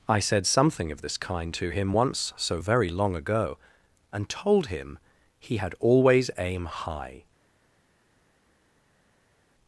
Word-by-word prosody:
I 110 Hz, -1 st, +3 dB
said 100 Hz, 0 st, +1 dB
something 135 Hz, -, +3 dB
of 75 Hz, -, -12 dB
this -, -, -4 dB
kind 85 Hz, -2 st, -6 dB
to 90 Hz, -, -3 dB
him 95 Hz, +2 st, -2 dB
once 115 Hz, +6 st, +1 dB
so 85 Hz, -, -2 dB
very 105 Hz, +5 st, +1 dB
long 95 Hz, +2 st, -1 dB
ago, 105 Hz, +4 st, -2 dB, 0.6 s
and 105 Hz, 0 st, -6 dB
told 205 Hz, -2 st, +2 dB
him 70 Hz, +1 st, -10 dB, 0.4 s
he -, -, -5 dB
had -, -, -5 dB
always 130 Hz, +1 st, +6 dB
aim 90 Hz, -1 st, -4 dB
high. 65 Hz, -4 st, -10 dB
100 Hz, 130 wpm, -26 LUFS, 85-120 Hz, 0.6 s, always